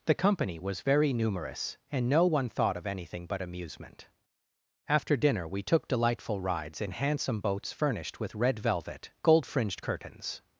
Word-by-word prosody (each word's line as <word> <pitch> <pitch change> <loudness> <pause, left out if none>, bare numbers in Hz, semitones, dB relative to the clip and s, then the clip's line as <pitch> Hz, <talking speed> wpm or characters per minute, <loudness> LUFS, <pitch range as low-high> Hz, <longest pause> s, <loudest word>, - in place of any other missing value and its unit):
The 155 - +5
company 185 - +2
was 95 +3 -5
very 140 +1 +4
numerous, 110 -9 -2
and 125 -4 0
no 160 +6 +6
one 150 -8 +3
thought 100 - 0
of 90 - -11
anything 90 -3 -6
but 95 +2 -4
amusement. 90 -5 -10 0.8
After 150 -1 +3
dinner 115 - +2
we 95 +4 -4
took 160 +11 +2
delightful 120 -4 0
rides 85 -5 -3
in 100 -4 -3
handsome 140 -3 -1
boats 100 0 -2
furnished - - -2
with - - -5
red 120 0 +2
velvet, - - -2
gold 160 -1 +8
fringed 110 -9 -2
curtains. - - -6
110 Hz, 165 wpm, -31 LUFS, 95-140 Hz, 0.8 s, gold